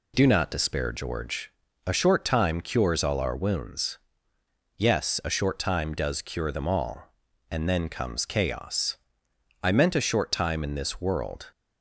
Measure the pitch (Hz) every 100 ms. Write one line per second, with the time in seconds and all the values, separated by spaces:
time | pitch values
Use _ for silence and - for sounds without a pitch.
0 | _ - 139 95 73 - - 73 62 58
1 | 64 60 58 - - _ _ _ - -
2 | 180 190 - 123 87 82 - 123 95 80
3 | 76 69 65 65 98 87 57 62 - -
4 | _ _ _ _ _ _ _ _ 110 85
5 | - - - - 95 - - 87 78 80
6 | 73 71 - - 78 71 73 92 60 -
7 | - _ _ _ _ 82 82 90 82 -
8 | 64 58 - 113 82 58 - - - -
9 | _ _ _ _ _ _ 92 107 151 143
10 | - 113 - - 85 80 73 73 71 -
11 | 90 87 52 - - _ _ _